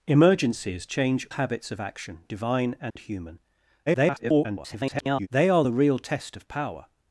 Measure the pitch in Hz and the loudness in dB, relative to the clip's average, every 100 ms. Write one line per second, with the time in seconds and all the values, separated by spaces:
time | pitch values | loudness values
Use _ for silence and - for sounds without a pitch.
0 | - 143 170 190 123 113 101 90 - - | 4 6 8 6 0 -2 -6 -8 -6 -2
1 | 131 131 - - 131 120 - 101 101 - | 0 0 -4 -6 -4 -4 -8 -10 -10 -10
2 | - 82 _ 104 113 127 123 123 120 - | -16 -16 _ -8 -2 0 -2 -4 -12 -12
3 | - 98 82 85 _ _ _ _ - 165 | -10 -10 -10 -16 _ _ _ _ -2 2
4 | 151 131 117 151 151 95 76 104 135 143 | 2 0 2 2 2 -4 -8 -6 -4 -2
5 | 135 139 98 131 180 180 131 117 143 127 | -2 -2 0 2 4 4 4 4 2 2
6 | - 147 - - _ 147 139 80 - _ | -2 -6 -6 -18 _ -8 -8 -10 -18 _
7 | _ | _